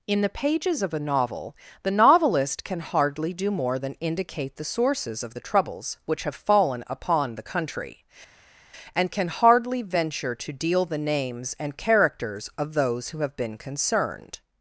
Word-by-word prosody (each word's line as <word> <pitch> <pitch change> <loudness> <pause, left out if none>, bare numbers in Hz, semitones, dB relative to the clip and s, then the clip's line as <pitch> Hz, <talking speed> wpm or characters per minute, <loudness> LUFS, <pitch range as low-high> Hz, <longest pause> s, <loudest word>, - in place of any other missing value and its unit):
In 205 0 +2
the 200 - +2
pages 310 - -1
of 180 -5 -2
a 150 -1 -4
novel 135 -5 -1 0.3
the 195 - 0
novelist 215 - +6
can 185 -3 -5
hardly 155 +1 -1
do 195 +3 -1
more 130 -10 -1
than 135 +1 -6
indicate 160 -5 -4
the 155 - -6
sources 235 - 0
of 120 -2 -9
the - - -10
troubles - - -1
which 155 - -2
have 150 -2 -4
fallen 175 -14 +3
upon 135 -1 -1
the - - -11
country, 170 -5 -6 0.9
and 180 +1 +1
can 195 -3 -1
hardly 240 +6 +5
venture 160 - -2
to 135 +7 -8
deal 170 +6 +1
the 160 -3 -5
names 130 -5 -3
and 145 -2 -6
characters 155 - +2
of 150 +1 -4
those 125 -4 0
who 155 - -9
have 145 -2 -3
been 115 -3 -5
concerned. 140 +5 -2
155 Hz, 170 wpm, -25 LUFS, 135-195 Hz, 0.9 s, novelist